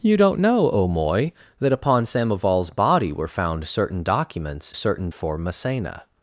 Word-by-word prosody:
"You 215 -1 +5
don't 195 -2 +5
know, 220 +3 +4
O'Moy, 90 - +1 0.3
that 140 0 +2
upon 130 -3 +2
Samoval's 100 -7 0
body - - +3
were - - -5
found 80 -2 -4
certain 95 -2 -2
documents 75 -3 -3
certain 95 -2 -2
for 80 -1 -5
Massena. 90 +10 -3
95 Hz, 145 wpm, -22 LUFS, 85-135 Hz, 0.3 s, You